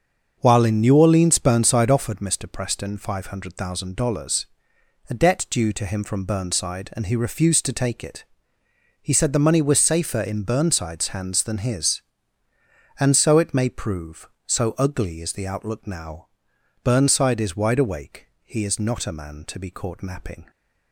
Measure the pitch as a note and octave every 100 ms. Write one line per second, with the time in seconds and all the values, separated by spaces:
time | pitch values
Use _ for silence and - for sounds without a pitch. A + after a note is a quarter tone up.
0 | _ _ _ _ B2+ A#2+ A2+ A2 A#2 C#3+
1 | E3 E3 E3+ - C3+ A#2 A2+ A#2+ A#2+ C#3
2 | - G2+ G2 - - - F#2+ - G2+ G2+
3 | - G2 - G2 F#2 - F#2 F2+ F#2 F#2
4 | B2 F2+ C2+ - - _ _ _ _ _
5 | - A#2 E3+ F#3 - B2 A2 G2+ G2 G#2
6 | G#2 G2+ F#2 G2 F2+ - F2+ F2+ G2 -
7 | F#2+ A#2+ A#2 - E3 D#3+ - A#2+ B2 A#2
8 | D2+ - - _ _ _ _ _ _ _
9 | - - D#3 C#3+ D3+ E3 D3 C#3 - E3
10 | E3 A2+ G2+ G#2+ G2 C3 E3 - E2 E2
11 | - G2 F#2 F#2 - G#2+ A#2+ F#2+ - -
12 | _ _ _ _ _ _ _ _ _ -
13 | C#3 C#3 - D#3 E3 C3 B2+ - A2+ F#2
14 | E2 E2 - _ - - A2+ - C#3+ C#3+
15 | F#2+ D#2+ E2+ - F#2+ G2 G#2+ G#2+ G#2 F2
16 | D#2+ D#2 _ _ _ _ _ _ B2+ B2
17 | C#3 - C3+ A2+ G#2+ G#2 G#2+ B2+ A#2+ D#2
18 | C#2+ - _ _ _ A2+ G2+ - A2 G2
19 | - D#2 D2 D2 - F2+ F#2 - F#2+ E2+
20 | F#2+ F2+ - - - _ _ _ _